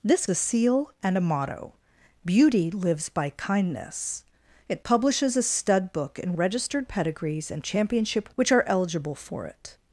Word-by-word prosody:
This 340 - +4
a 180 - +1
seal 245 - +2
and 190 0 +1
a - - +2
motto: 150 -5 -3 0.5
"Beauty 200 - +5
lives 170 -6 -2
by 145 -1 -3
kindness." 195 +5 -3 0.5
It - - -5
publishes 260 +2 +3
a 250 - +4
stud 190 -5 +2
book 145 -5 -6
in 180 0 -3
registered 245 +10 -1
pedigrees 155 -3 -4
and 150 - -8
championship 215 - -1
which 255 +1 +2
are 250 -1 +7
eligible 170 -5 -1
for - - -10
it. - - -17
190 Hz, 150 wpm, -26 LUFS, 165-240 Hz, 0.5 s, are